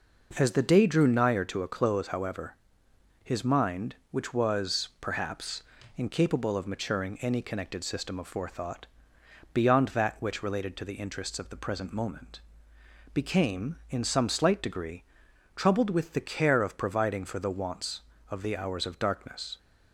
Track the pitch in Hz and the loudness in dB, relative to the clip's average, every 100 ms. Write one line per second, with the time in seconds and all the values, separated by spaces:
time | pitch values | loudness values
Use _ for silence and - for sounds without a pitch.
0 | _ _ _ - 131 143 120 175 214 156 | _ _ _ 2 2 4 6 6 8 6
1 | 139 120 123 107 90 98 90 - 117 101 | 6 6 4 4 0 -4 -4 2 2 2
2 | 92 92 95 92 80 - _ _ _ _ | 0 -4 -4 -6 -12 -14 _ _ _ _
3 | _ _ - 123 123 143 104 90 113 - | _ _ -4 -2 2 2 2 -2 -8 -10
4 | _ 135 - 120 113 104 95 - - _ | _ -6 -2 0 2 2 0 -4 -4 _
5 | - 107 85 - - - - - - - | -6 -4 -6 -8 -10 -10 -12 -20 -16 -6
6 | 123 - 165 139 113 101 95 95 - 101 | -4 2 2 2 0 0 -2 -6 -2 -2
7 | 95 113 123 123 - 107 90 92 - - | -2 -4 -2 -2 -2 -6 -6 -8 -6 -6
8 | - 92 85 101 90 - 87 - - - | -6 -8 -6 -6 -6 -6 -8 -8 -16 -20
9 | - _ - - - 123 120 131 131 117 | -20 _ -20 -20 -4 2 6 6 4 2
10 | 107 - 110 - 104 101 95 90 95 101 | 0 0 -6 -4 -4 -4 -6 -8 -10 -6
11 | 101 - 95 - 95 - - 95 92 104 | -8 -8 -8 -10 -12 -10 -6 -6 -4 -4
12 | 113 80 - - - - - - - - | -4 -6 -16 -20 -20 -20 -20 -20 -20 -20
13 | - - 139 185 135 92 120 170 - 127 | -6 -4 0 2 2 0 -6 -8 -6 -4
14 | 113 135 117 - 160 196 107 92 82 90 | 0 2 2 4 2 2 -4 -6 -8 -10
15 | _ _ - _ _ - 190 196 214 170 | _ _ -20 _ _ 0 2 4 2 0
16 | 156 139 - - 156 131 101 - 104 110 | -2 -6 -6 0 4 4 2 -2 -2 0
17 | 110 101 92 98 98 92 90 - - - | 0 -2 -6 -4 -4 -2 -4 -6 -8 -10
18 | - - - 101 104 98 95 90 92 90 | -16 -20 -10 -6 -4 -4 -4 -4 -6 -2
19 | 104 95 - - - - _ _ _ | -2 -2 -8 -12 -12 -12 _ _ _